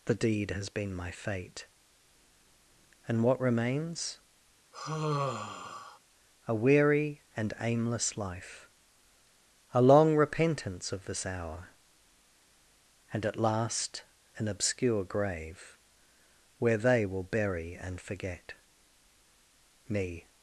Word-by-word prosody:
The 120 - +2
deed 105 -5 0
has 100 +1 -5
been 100 -3 -5
my 90 0 -8
fate. 90 +2 -8 1.4
And 115 -1 +1
what 130 +2 +4
remains? 130 +7 -1 2.3
A 115 - 0
weary 145 +5 +5
and 110 -3 -3
aimless 115 -1 -1
life, 95 -3 -10 1.0
a 125 - +5
long 150 +5 +10
repentance 150 - +1
of 100 -1 -8
this 100 0 -4
hour, 90 -1 -8 1.4
and 110 -1 -4
at 105 - -3
last 110 0 0 0.3
an 110 - -3
obscure 105 +2 +1
grave, 90 -4 -6 0.8
where 115 -2 +3
they 120 0 +4
will 95 -1 -5
bury 90 -4 -2
and 90 0 -10
forget 95 -2 -9 1.3
me!" 90 -5 -5
105 Hz, 95 wpm, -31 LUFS, 95-120 Hz, 2.3 s, long